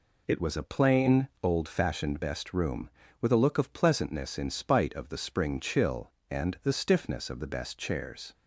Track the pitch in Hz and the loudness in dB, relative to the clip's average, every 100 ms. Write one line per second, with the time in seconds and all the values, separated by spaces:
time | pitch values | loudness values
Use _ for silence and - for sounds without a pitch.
0 | _ _ - - 82 78 - - 135 131 | _ _ -2 0 0 -2 -6 2 4 6
1 | 131 131 135 _ 92 85 78 - 85 82 | 6 4 2 _ 0 0 0 0 0 0
2 | 76 73 78 73 - 92 80 58 - _ | -4 -2 -4 -4 -4 -2 -2 -2 -10 _
3 | - _ 117 117 135 - 135 - 170 151 | -20 _ 2 4 4 2 -2 2 2 2
4 | - 76 67 - 69 - - 131 78 73 | -2 -4 -6 -4 -4 -6 2 2 2 -4
5 | 67 76 - - 76 69 - 147 92 60 | -10 -8 -4 -2 -2 -2 -2 2 2 0
6 | - _ _ 69 87 - 139 135 - 185 | -8 _ _ -2 -2 -2 -4 -2 2 0
7 | - 64 - 64 71 65 - - - 78 | 0 -8 -6 -8 -6 -6 -8 -10 -6 -6
8 | 64 - - _ | -6 -12 -18 _